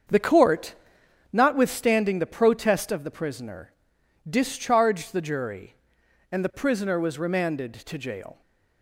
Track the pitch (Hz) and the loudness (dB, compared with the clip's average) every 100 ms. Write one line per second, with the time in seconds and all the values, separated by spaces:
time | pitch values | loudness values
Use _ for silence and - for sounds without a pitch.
0 | _ 202 - 330 247 160 - - _ _ | _ 0 4 6 6 4 -6 -18 _ _
1 | _ _ _ 202 269 262 247 - 240 220 | _ _ _ 2 2 4 0 2 2 2
2 | 202 185 160 - 226 226 220 196 - 180 | 2 -2 -4 4 4 4 2 0 -2 -6
3 | 143 - 156 117 117 90 85 _ _ _ | -6 -8 -8 -6 -12 -14 -16 _ _ _
4 | _ _ 160 214 262 - - 233 226 185 | _ _ -4 -2 -2 -6 2 4 4 0
5 | - 185 156 143 120 98 - _ _ _ | -6 -6 -4 -6 -6 -8 -14 _ _ _
6 | _ _ _ 185 185 - 277 220 196 175 | _ _ _ -4 -4 -2 -2 0 -2 -2
7 | 165 143 175 185 170 143 123 113 - 156 | -2 -4 -4 -2 -2 -4 -8 -12 -14 -10
8 | 127 101 - - _ _ _ _ | -8 -10 -12 -20 _ _ _ _